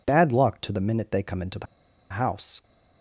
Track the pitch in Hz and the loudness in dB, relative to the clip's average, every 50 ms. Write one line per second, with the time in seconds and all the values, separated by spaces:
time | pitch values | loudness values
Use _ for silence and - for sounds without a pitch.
0 | _ - 139 160 175 147 117 123 135 113 - - - - 101 107 98 104 113 113 | _ 4 4 4 4 6 6 4 4 4 2 -4 -8 -6 -4 -2 0 0 0 -2
1 | 101 _ - 98 98 - 92 92 90 92 - 98 - - _ _ _ _ _ _ | -2 _ -4 -4 -2 -4 -6 -6 -6 -6 -8 -10 -12 -14 _ _ _ _ _ _
2 | _ _ 98 101 127 113 90 - - - - - _ _ _ _ _ _ _ _ | _ _ -6 -4 -2 -4 -4 -4 -6 -6 -6 -6 _ _ _ _ _ _ _ _